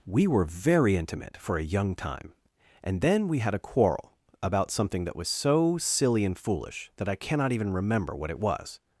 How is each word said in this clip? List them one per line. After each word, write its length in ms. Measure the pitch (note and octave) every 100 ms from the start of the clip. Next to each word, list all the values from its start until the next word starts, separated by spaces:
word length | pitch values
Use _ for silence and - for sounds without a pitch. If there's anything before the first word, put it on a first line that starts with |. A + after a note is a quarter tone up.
We 220 | - G#2+ G3
were 180 | A#2+
very 520 | D#2+ E2+ A#2 E3+ A#2 F#2+
intimate 400 | D#2+ - - -
for 200 | - E2+
a 60 |
young 320 | D#2 G2 G2
time, 380 | F2+ D#2 C2 - _ _ _ _ _
and 180 | - F#2
then 260 | D3+ G#3+ G3+
we 120 | D3
had 140 | A2
a 60 | F#2+
quarrel, 520 | - C3+ G2+ C2+ - _ _ _
about 280 | F#2+ G2 F#2+
something 340 | - G#2 F#2
that 100 | F2
was 140 | - F2
so 480 | - C#3 D3+ E3 E3+
silly 480 | - - C3 A2+
and 120 | G2+ F2
foolish 540 | - F2 - - - -
that 100 | G2+
I 80 |
cannot 360 | G2 - D3 C3+
even 200 | A#2+ G2+
remember 440 | F#2+ G#2 A2+ F2
what 160 | C#2+ D#2
it 80 | D#2+
was. 400 | G#2 D2+ - - _ _